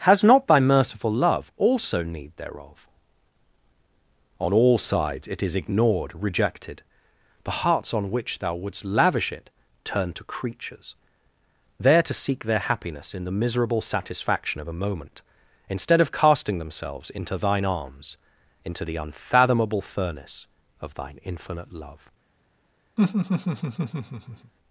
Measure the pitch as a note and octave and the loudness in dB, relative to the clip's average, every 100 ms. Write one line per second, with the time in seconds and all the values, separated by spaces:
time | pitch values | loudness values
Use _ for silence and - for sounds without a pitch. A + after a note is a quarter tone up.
0 | - G3 G#3 C4 - D3 C3 C#3 B2+ - | 8 8 8 8 8 6 8 6 4 -2
1 | A2+ A2 E3+ E2+ - - G#3 B3+ - F2+ | -2 2 2 0 -4 0 2 2 0 -2
2 | E2 D#2+ D2 - D2 D2 C#2 C#2 _ _ | -2 -6 -10 -12 -12 -10 -16 -20 _ _
3 | _ _ _ _ _ _ _ _ _ _ | _ _ _ _ _ _ _ _ _ _
4 | _ _ _ _ F2 G#2 B2+ A#2 - F#2 | _ _ _ _ 2 4 6 4 2 0
5 | D#2 C#2+ - F#2+ F#2+ F#2 - G2 A#2 F#2 | 0 -4 -8 -4 -2 -4 -2 2 2 0
6 | D2 E2 G2+ F#2 G2+ - - D2+ _ _ | -4 -6 -4 0 -2 -2 -16 -16 _ _
7 | _ _ _ _ - - F3 D3 - A2+ | _ _ _ _ -8 -2 0 0 0 -4
8 | G2+ A#2+ A#2 - F#2 F2 G2 - G2 G#2+ | -2 -4 -4 -6 -4 -4 -6 -6 -2 2
9 | E3+ C#3 - D2+ - _ _ _ - G2+ | 2 2 -4 -6 -16 _ _ _ -4 -2
10 | F2+ - - - A#2+ - - A2+ - - | -2 -6 -12 -6 -6 -6 -14 -12 -16 -16
11 | _ _ _ _ _ _ _ _ A#2+ E3 | _ _ _ _ _ _ _ _ 4 6
12 | - - - C3 A2 G#2+ - A2+ F2 D2 | 4 0 0 -2 0 -2 0 -4 -4 -10
13 | - F#2 F2+ G2 A#2 A#2+ A#2 A#2 - G2+ | -10 -6 -4 0 0 0 0 0 -2 -4
14 | - - - G2 - - D#2 E2 G2+ F2+ | -4 -6 -2 -2 -2 -6 -6 -4 -4 -4
15 | - - _ _ _ _ _ G2 - E3+ | -10 -18 _ _ _ _ _ -4 2 4
16 | D#3+ - D#3 D3 - F2+ D#2 - D2+ C#2 | 4 6 6 6 2 -4 -6 -8 -8 -10
17 | - - F2 F#2 G2+ G2+ G2 F2 C#2 C2+ | -10 -8 -4 -2 0 2 0 -2 -4 -6
18 | - - _ _ _ _ E2+ E2+ E2 D#2+ | -6 -6 _ _ _ _ -10 -6 -4 -4
19 | D2+ - - B2+ B2+ A#2+ G#2+ G#2 - - | -6 -10 2 4 4 2 0 -4 -4 -4
20 | F2+ D2 C#2 - - _ _ _ D2+ - | -4 -6 -12 -14 -16 _ _ _ -12 -10
21 | C#2 D2 - F2 - E2+ - E2+ D2 D2+ | -12 -12 -10 -10 -8 -10 -10 -14 -14 -18
22 | - _ _ _ _ _ _ _ _ - | -20 _ _ _ _ _ _ _ _ 0
23 | G3 G#3 F3 F3+ F3+ C#3+ D3 A2+ C#3+ D3+ | 2 2 0 -2 -2 -4 -6 -6 -6 -6
24 | A2 A#2 - A2 - _ _ | -10 -14 -16 -20 -20 _ _